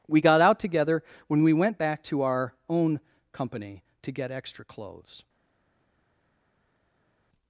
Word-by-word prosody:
We 155 0 +4
got 160 0 +6
out 210 +5 +6
together 160 -5 -1 0.2
when 150 0 +2
we 160 0 +6
went 200 +8 +1
back 155 -2 -3
to 150 -3 -3
our 130 -1 -2
own 165 -3 0 0.3
Company 105 -8 -10 0.2
to 140 - -9
get 135 -1 -7
extra 130 0 -12
clothes. - - -18
155 Hz, 130 wpm, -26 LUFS, 130-160 Hz, 0.3 s, got